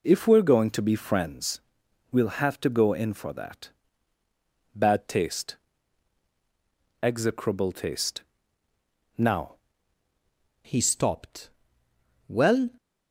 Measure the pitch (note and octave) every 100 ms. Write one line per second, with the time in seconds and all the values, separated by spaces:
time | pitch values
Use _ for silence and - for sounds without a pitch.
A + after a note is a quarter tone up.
0 | C3 F#3+ - A3 E3+ A#2+ A2 - G#2 A2
1 | - G2 D#2 C2+ - - _ _ _ _
2 | _ B2 A2 - C#3+ - C#3+ A#2 G#2+ E2+
3 | A2 G2 - C2+ G1+ - - _ _ _
4 | _ _ _ _ _ _ _ G#2 G#2+ G#2
5 | - A2 E2 - - - _ _ _ _
6 | _ _ _ _ _ _ _ _ _ _
7 | A#2+ A#2 A2+ - - F#2+ F#2+ - F2 C2+
8 | - - _ _ _ _ _ _ _ _
9 | _ - A#2 F#2 C#2 - _ _ _ _
10 | _ _ _ _ _ _ - B2+ - -
11 | A#2 E2 - - - _ _ _ _ _
12 | _ _ - G2 D#3 B3+ B3 - _ _
13 | _